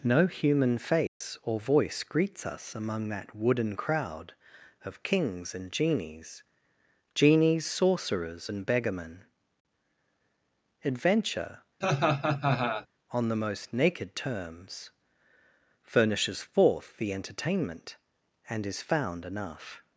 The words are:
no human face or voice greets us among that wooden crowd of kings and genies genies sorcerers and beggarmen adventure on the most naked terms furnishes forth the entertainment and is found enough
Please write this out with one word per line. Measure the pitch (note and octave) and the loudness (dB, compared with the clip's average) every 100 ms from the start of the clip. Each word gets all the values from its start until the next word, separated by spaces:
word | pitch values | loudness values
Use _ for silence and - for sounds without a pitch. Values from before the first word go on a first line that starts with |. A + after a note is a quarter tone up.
no | A#2+ B2+ | 4 4
human | F3+ - D3 C#3+ B2+ A#2+ | 4 2 2 4 4 2
face | - E3 C3 _ - - | 2 0 0 _ -14 -8
or | - A2 | -4 -2
voice | A2 C#3+ G2 - | 4 4 4 -4
greets | - D3 G3 - | -2 0 0 -4
us | - - - | -10 -10 -12
among | A2 A2 A2 G#2+ | -6 -4 -4 -4
that | G#2 - | -6 -8
wooden | G#2+ A2+ B2+ A2 | -2 2 2 0
crowd | G2 - D#3 G#2+ D#2 F2+ - - - - _ | -2 -2 -2 -2 -8 -12 -20 -20 -20 -20 _
of | G2 - | -14 -10
kings | - F#3+ C#3+ F2+ F2 | 0 2 2 -2 -8
and | F#2 F#2+ | -8 -8
genies | - D#3+ C#3 D#2 D#2+ E2 - _ _ _ _ _ _ _ | 0 2 2 -2 -12 -16 -20 _ _ _ _ _ _ _
genies | - D3+ D#3 D#3+ D#3+ | 6 8 8 6 4
sorcerers | D3+ - F#3 F3+ - F#2+ E2 E2+ - | -2 0 2 2 -2 -4 -4 -8 -8
and | G2+ F#2+ | -6 0
beggarmen | B2 A#2 F#2 E2 F2+ - _ _ _ _ _ _ _ _ _ _ _ _ _ _ _ | 0 0 -4 -8 -14 -20 _ _ _ _ _ _ _ _ _ _ _ _ _ _ _
adventure | D3 B2 F3 A3 - - E2 - _ _ F#3+ C#3 D#3+ C#3+ D#3 C#3+ C#3+ B2 B2 A2 - _ _ | -4 0 2 2 0 -6 -8 -12 _ _ 0 2 2 2 0 0 0 0 0 -4 -8 _ _
on | B2 A2+ | -2 0
the | |
most | A2 G#2+ G2+ - | 0 -2 -4 -6
naked | A#2 E3 - F#2+ | 0 0 0 -10
terms | - C#3 G#2+ E2+ E2+ F#2+ - - _ _ _ _ _ _ _ _ _ | -8 -6 -6 -8 -12 -16 -16 -18 _ _ _ _ _ _ _ _ _
furnishes | _ B2 A2 G2+ - F#2+ | _ 4 4 2 -4 -6
forth | - - E3+ D#2+ - - | -2 4 4 4 -8 -6
the | G#2+ | -4
entertainment | G2 - G2+ D#3 G3 G#2+ D#2+ - - _ _ _ _ - | -4 -8 -6 -4 -2 -2 -6 -14 -20 _ _ _ _ -8
and | A2 | -6
is | G2+ F#2+ | -4 -8
found | - D#3+ A2 F2 | -2 0 0 -6
enough | F2+ G2+ F#2+ D2+ - - _ | -8 -6 -8 -10 -16 -18 _